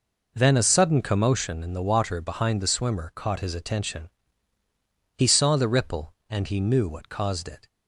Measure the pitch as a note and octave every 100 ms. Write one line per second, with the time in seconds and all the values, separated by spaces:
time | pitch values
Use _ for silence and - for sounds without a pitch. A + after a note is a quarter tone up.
0 | _ _ _ G#2+ C3 C3+ G#2+ - F3+ D3
1 | - G2+ A#2 C3 - E2 E2+ F2+ F#2+ A2
2 | A2 F2 D#2 - A2+ G#2+ F#2+ - B2 G2+
3 | E2 - A2 F#2+ F#2 E2+ - G#2+ - -
4 | E2 _ _ _ _ _ _ _ _ _
5 | _ - B2+ - C#3+ D3+ A#2 B2+ - D#2+
6 | D2+ _ _ G#2+ F#2+ G2+ G2 C3 F#2 D2+
7 | - - G2+ F2+ E2+ - _ _